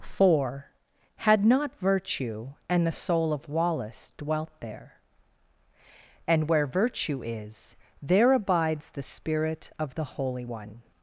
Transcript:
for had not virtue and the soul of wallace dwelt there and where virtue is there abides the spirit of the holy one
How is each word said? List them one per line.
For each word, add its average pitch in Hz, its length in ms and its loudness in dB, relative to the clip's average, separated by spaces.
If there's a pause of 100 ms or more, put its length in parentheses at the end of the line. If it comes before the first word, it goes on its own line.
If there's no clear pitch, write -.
for 139 680 2 (460)
had 214 280 4
not 262 340 4
virtue 135 720 -2 (160)
and 175 160 4
the 165 60 2
soul 165 420 0
of 143 140 -6
wallace 151 680 -2
dwelt 156 420 -4
there 117 420 -12 (1300)
and 156 200 2
where 156 180 4
virtue 147 580 -2
is 107 520 -10 (260)
there 196 300 4
abides 170 600 0
the 139 120 -8
spirit 156 760 -4
of 147 180 -4
the 160 80 -2
holy 127 420 -4
one 113 400 -10 (200)